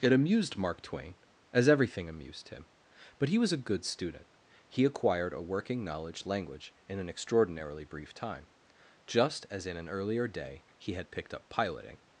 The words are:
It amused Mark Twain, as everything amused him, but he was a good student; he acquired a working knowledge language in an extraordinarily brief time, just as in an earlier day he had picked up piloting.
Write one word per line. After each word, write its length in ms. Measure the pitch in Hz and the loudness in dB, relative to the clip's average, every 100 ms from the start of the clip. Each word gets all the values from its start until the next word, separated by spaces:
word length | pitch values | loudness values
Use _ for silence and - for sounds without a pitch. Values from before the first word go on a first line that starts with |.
It 100 | 123 | 8
amused 460 | 131 151 226 165 104 | 6 6 4 2 -2
Mark 240 | 92 85 | -2 -2
Twain, 320 | - 143 78 - _ _ _ | -8 -10 -10 -16 _ _ _
as 160 | 123 127 | 4 6
everything 400 | 147 120 - 82 | 6 4 0 -8
amused 400 | 80 69 - - | -10 -12 -16 -16
him, 160 | - - _ _ - - _ | -18 -18 _ _ -20 -20 _
but 100 | 139 | 2
he 80 | 214 | 4
was 160 | 220 | 2
a 140 | 160 120 | 0 0
good 180 | 95 | -2
student; 400 | - - 87 71 - _ _ - _ | -2 -6 -6 -8 -20 _ _ -20 _
he 160 | - | 2
acquired 480 | 139 - 113 87 90 | 2 4 2 2 -2
a 120 | 67 | -4
working 400 | 85 95 - 123 | -4 -4 -2 -6
knowledge 420 | 95 78 82 - | -4 -6 -8 -8
language 480 | 92 98 76 69 - _ - | -4 -4 -4 -12 -16 _ -10
in 100 | 98 | -8
an 100 | 87 | -6
extraordinarily 760 | - - 117 101 78 76 76 | -8 2 4 4 0 -8 -10
brief 260 | 76 76 73 | -10 -12 -12
time, 360 | - 117 73 71 _ _ _ - _ | -10 -8 -8 -14 _ _ _ -20 _
just 400 | - 117 143 - - | 0 2 2 0 -8
as 160 | 101 90 | -8 -6
in 100 | 85 | -6
an 100 | 82 | -6
earlier 400 | 98 101 117 120 | -4 -2 0 -2
day 360 | 87 67 69 _ _ | -4 -10 -12 _ _
he 140 | - | -8
had 180 | 90 87 | -6 -6
picked 240 | - - | -10 -8
up 140 | - _ | -12 _
piloting. 500 | - 104 64 53 - _ _ | -2 -2 -4 -12 -20 _ _